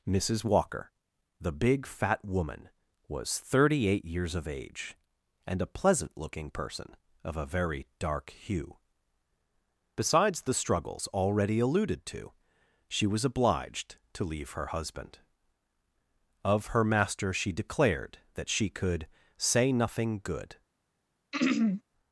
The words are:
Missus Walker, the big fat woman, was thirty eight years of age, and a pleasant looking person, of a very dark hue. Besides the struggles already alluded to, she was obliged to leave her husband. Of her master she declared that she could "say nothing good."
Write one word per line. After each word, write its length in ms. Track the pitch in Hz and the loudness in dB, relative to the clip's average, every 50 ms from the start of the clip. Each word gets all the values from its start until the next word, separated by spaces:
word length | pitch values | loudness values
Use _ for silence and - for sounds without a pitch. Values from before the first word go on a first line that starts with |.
| _ | _
Missus 380 | 95 92 95 - - 113 107 - | 2 0 2 2 0 -2 -2 2
Walker, 480 | 113 104 92 - - - - - - _ _ _ _ _ _ _ _ _ _ | 4 4 4 4 2 -8 -10 -10 -12 _ _ _ _ _ _ _ _ _ _
the 120 | 82 87 | -4 -4
big 360 | 76 73 113 120 135 139 131 | -2 2 4 4 4 2 0
fat 400 | - - - 104 98 107 - - | -10 -4 -2 0 0 0 -2 -2
woman, 440 | 104 92 92 82 71 - - - - _ _ _ _ _ _ _ - | -2 0 0 0 0 -6 -12 -16 -20 _ _ _ _ _ _ _ -8
was 300 | 76 65 58 - - - | -8 -6 -4 -4 -6 -6
thirty 500 | - - - 131 143 147 151 147 110 95 | -4 2 4 6 6 6 4 2 2 2
eight 160 | 101 101 - | 2 2 0
years 280 | 82 82 87 90 82 | -4 -4 -2 -2 -2
of 140 | 85 87 73 | -2 -4 -4
age, 500 | - 71 67 - - - - - - - _ _ _ _ _ _ _ _ _ _ | -4 -8 -8 -10 -12 -12 -14 -14 -14 -16 _ _ _ _ _ _ _ _ _ _
and 160 | - 92 90 | -6 -2 -2
a 60 | 90 | -4
pleasant 500 | - _ - - 190 196 - 82 - _ | -4 _ 2 4 4 4 4 0 -6 _
looking 340 | - 78 73 - 80 76 73 | -8 -10 -8 -8 -8 -10 -8
person, 440 | _ - 73 57 - - - - - _ _ _ _ _ - | _ -6 -8 -6 -8 -12 -14 -14 -18 _ _ _ _ _ -8
of 120 | 85 78 | -6 -4
a 100 | 78 73 | -4 -6
very 400 | 69 85 90 87 85 76 69 69 _ _ _ | -2 -2 -2 0 -2 -2 -6 -8 _ _ _
dark 320 | - 80 76 69 - - | -4 -2 -2 -4 -6 -10
hue. 460 | - - - - 101 82 - - - _ _ _ _ _ _ _ _ _ _ _ _ _ _ _ _ _ _ _ _ _ _ _ _ | -20 -16 -6 -4 -4 -4 -4 -6 -14 _ _ _ _ _ _ _ _ _ _ _ _ _ _ _ _ _ _ _ _ _ _ _ _
Besides 460 | - 113 - - 160 196 214 170 - | -4 0 4 4 6 4 4 0 -2
the 120 | - 131 120 | -2 -2 -2
struggles 540 | - - - 104 85 - - 50 - - - | -2 0 0 0 0 0 -6 -8 -8 -8 -4
already 500 | - 98 95 98 104 104 101 101 110 113 | -2 0 2 2 4 2 2 2 2 2
alluded 460 | 120 127 147 202 220 156 87 69 _ | 2 2 2 0 0 0 -4 -6 _
to, 240 | - - - - - _ _ _ _ _ _ _ _ _ _ _ | -12 -12 -10 -12 -14 _ _ _ _ _ _ _ _ _ _ _
she 200 | _ - - 107 | _ -2 0 0
was 180 | 101 104 107 120 | 2 2 2 0
obliged 720 | 131 - 127 123 110 87 67 65 - - - - - - _ _ _ | 0 0 4 4 4 4 2 -2 -8 -10 -12 -12 -12 -18 _ _ _
to 120 | _ - 101 | _ -6 -4
leave 260 | 82 78 76 71 - | -4 -4 -6 -8 -8
her 160 | - 82 71 | -6 -6 -6
husband. 520 | 71 - 82 80 - - 71 57 - - - _ _ _ _ _ _ _ _ _ _ _ _ _ _ _ _ _ _ _ _ _ _ _ _ - | -4 -4 -6 -6 -6 -10 -12 -14 -14 -18 -20 _ _ _ _ _ _ _ _ _ _ _ _ _ _ _ _ _ _ _ _ _ _ _ _ 2
Of 220 | 98 104 107 104 | 2 2 2 2
her 180 | - - 117 110 | 2 2 2 4
master 480 | 107 110 107 101 - - - 104 95 | 6 4 4 4 2 0 -4 -2 -2
she 180 | 92 - - 104 | -2 -2 -2 -2
declared 680 | 87 95 104 - - - 151 113 82 65 52 - - - _ _ _ | -4 -4 -6 -4 2 4 4 4 4 2 -4 -12 -16 -20 _ _ _
that 140 | - 71 - | -8 -6 -4
she 200 | - - 110 90 | 0 0 0 -2
could 400 | _ - 98 92 87 80 80 - _ _ _ _ _ | _ -2 -2 0 0 -2 -4 -10 _ _ _ _ _
"say 360 | _ - - - 120 123 135 | _ -2 2 4 4 4 4
nothing 480 | 131 120 117 107 - - 113 113 110 101 | 4 2 0 0 0 -2 -2 -2 -2 -4
good." 340 | - - 80 67 50 - - _ _ _ _ _ _ _ _ _ _ _ _ _ _ _ - 294 254 269 247 226 226 214 185 202 _ _ _ _ _ _ | -4 -6 -6 -6 -6 -12 -18 _ _ _ _ _ _ _ _ _ _ _ _ _ _ _ -2 0 2 2 4 4 2 2 2 -2 _ _ _ _ _ _